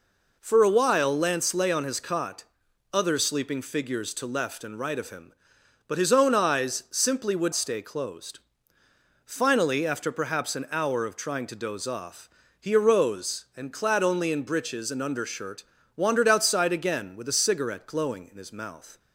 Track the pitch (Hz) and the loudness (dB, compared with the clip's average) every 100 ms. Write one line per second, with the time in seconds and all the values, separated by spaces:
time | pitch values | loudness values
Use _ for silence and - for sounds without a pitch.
0 | _ _ _ _ - 220 208 208 262 185 | _ _ _ _ 4 6 8 6 4 4
1 | 139 143 170 175 - 180 185 160 139 123 | 4 2 0 0 0 0 0 0 -2 -6
2 | - 170 113 - - _ _ _ _ 196 | -4 -4 -4 -10 -20 _ _ _ _ 0
3 | 180 147 - 147 131 139 - 151 127 120 | 2 2 0 -2 -2 -6 -4 -6 -4 -6
4 | 104 - 123 135 117 - 110 107 143 143 | -6 -8 -6 -4 -6 -8 -12 -8 -6 -6
5 | 104 90 85 _ _ _ _ _ _ 151 | -8 -14 -18 _ _ _ _ _ _ 0
6 | 180 254 277 226 175 139 127 - - - | 4 6 6 4 4 2 0 -4 -6 0
7 | 247 262 220 185 170 156 - 113 - 151 | 0 0 -2 0 0 -2 -4 -6 -6 -8
8 | 123 85 - - _ _ _ _ _ _ | -8 -8 -16 -18 _ _ _ _ _ _
9 | _ _ - - 262 254 160 135 160 143 | _ _ -16 0 2 4 4 2 0 -2
10 | 160 151 143 156 143 135 - 160 151 123 | -4 -4 -2 -2 -4 -8 -6 -2 0 0
11 | 110 95 151 139 120 107 110 104 123 117 | -2 -6 -6 -6 -8 -6 -6 -6 -6 -8
12 | 87 - - _ _ _ 190 214 214 214 | -10 -16 -20 _ _ _ 2 4 6 6
13 | 135 98 - - - - 135 - 214 214 | 4 0 -6 -8 -12 -14 -12 -4 0 4
14 | 185 180 170 151 135 160 156 117 110 131 | 4 2 0 -2 -2 -4 -2 -8 -6 -4
15 | 139 127 110 - 98 107 - _ _ - | -4 -4 -6 -8 -12 -14 -20 _ _ -2
16 | 202 226 220 220 - 190 175 170 175 147 | 0 4 6 6 4 2 2 0 -2 -2
17 | 98 95 120 - - 175 123 95 - 156 | -6 -10 -2 0 2 0 -2 -4 -6 -2
18 | 151 98 87 98 95 107 107 80 - - | -2 -4 -12 -16 -14 -10 -10 -12 -20 -20
19 | _ | _